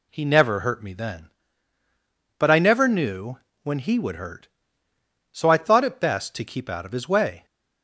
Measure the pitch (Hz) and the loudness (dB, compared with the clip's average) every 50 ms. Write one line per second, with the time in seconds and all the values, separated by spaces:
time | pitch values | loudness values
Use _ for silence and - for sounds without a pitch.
0 | _ _ _ - 151 143 143 156 147 120 104 98 104 123 120 - 107 98 92 90 | _ _ _ -6 -2 4 6 6 6 4 0 -2 -2 -4 -4 -4 -10 -14 -10 -8
1 | 113 110 90 82 82 85 _ _ _ _ _ _ _ _ _ _ _ _ _ _ | -8 -8 -8 -10 -16 _ _ _ _ _ _ _ _ _ _ _ _ _ _ _
2 | _ _ _ _ _ _ _ _ 151 147 156 160 175 202 226 240 269 254 226 180 | _ _ _ _ _ _ _ _ 2 4 4 6 6 4 4 4 2 0 2 0
3 | 151 107 95 92 98 120 127 _ _ _ _ _ _ 143 147 139 123 160 233 240 | -2 -2 -4 -6 -10 -12 -12 _ _ _ _ _ _ -6 -6 -4 -2 -2 -2 -2
4 | 170 101 85 80 90 85 - - _ _ _ _ _ _ _ _ _ _ _ _ | -2 -6 -8 -8 -12 -12 -14 -16 _ _ _ _ _ _ _ _ _ _ _ _
5 | _ _ _ _ _ _ _ - - 165 160 156 - - 214 240 277 247 - _ | _ _ _ _ _ _ _ 0 4 4 4 4 4 4 4 4 4 0 -4 _
6 | 175 156 107 98 - - - - 113 - - 131 120 - 90 85 85 92 120 127 | -2 -2 -2 -4 -6 -10 -10 -12 -12 -8 -8 -10 -8 -8 -10 -10 -10 -10 -10 -10
7 | 120 147 190 208 202 113 90 87 _ _ _ _ _ _ _ _ | -4 -2 0 0 0 -2 -6 -12 _ _ _ _ _ _ _ _